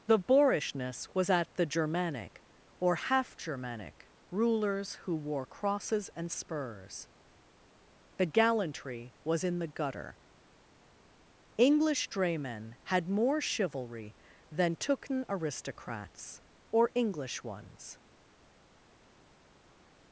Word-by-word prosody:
The 220 -1 +7
boorishness 170 - +3
was 185 0 +1
at 175 -3 +3
the 175 - +2
Germanic 155 - -2 0.4
or 180 -1 +4
half 265 -1 +1
Germanic 125 - -8 0.2
rulers 205 -1 +1
who 175 - -1
wore 150 -3 -4
crosses 205 - -2
and 170 0 -6
spurs: 120 - -6 1.1
the 185 - +4
gallantry 155 - +1
was 165 +2 0
in 175 -1 0
the 170 - -2
gutter. 145 -3 -6 1.4
English 295 +4 +5
draymen 135 - -2
had 185 -2 +1
more 245 +10 +2
chivalry 120 - -3 0.4
than 170 +1 +2
Teuton 270 - -1
aristocrats 160 -8 -6 0.3
or 230 +1 +6
English 195 - -1
ones. - - -12
175 Hz, 95 wpm, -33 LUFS, 140-215 Hz, 1.4 s, The